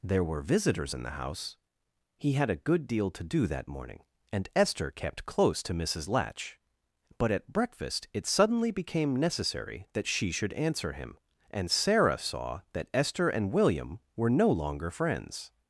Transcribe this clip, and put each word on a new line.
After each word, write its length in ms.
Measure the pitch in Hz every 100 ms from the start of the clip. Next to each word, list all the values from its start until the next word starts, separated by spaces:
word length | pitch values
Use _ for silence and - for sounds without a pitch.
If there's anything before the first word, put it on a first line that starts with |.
There 200 | 92 95
were 180 | 82 78
visitors 540 | 71 190 196 - 71
in 100 | 65
the 160 | 60 69
house, 380 | 65 82 - - _ _ _ _ _ _
he 180 | 147
had 160 | 135 131
a 60 | 85
good 320 | - 175 139
deal 240 | 113 98
to 120 | -
do 240 | 82 165 92
that 200 | 69 64
morning, 360 | 67 62 50 _ _ _
and 160 | 101 95 -
Esther 360 | 202 - 71
kept 340 | - 78 - -
close 360 | - 190 78
to 100 | -
Missus 340 | 85 80 82 76
Latch; 540 | 120 60 - - - _ _ _ _ _ -
but 140 | 117
at 200 | 98 -
breakfast 540 | 196 240 - 67 - -
it 100 | 107
suddenly 460 | - - 214 233 226
became 460 | 196 170 165 147 127
necessary 720 | 165 - - 73 53 55 -
that 120 | 107 -
she 240 | - 98
should 220 | 82 104
answer 400 | - 160 156 80
him, 260 | 67 62 - _ _ _
and 180 | 101 87
Sarah 500 | - - 220 131 65
saw 420 | - 62 62 71 _
that 160 | 87 -
Esther 340 | 123 143 - 175
and 240 | 110 98
William 460 | 160 185 78 62 87 _ -
were 140 | 117
no 220 | 135 226
longer 400 | 101 73 73 85
friends. 640 | - 165 80 50 - - _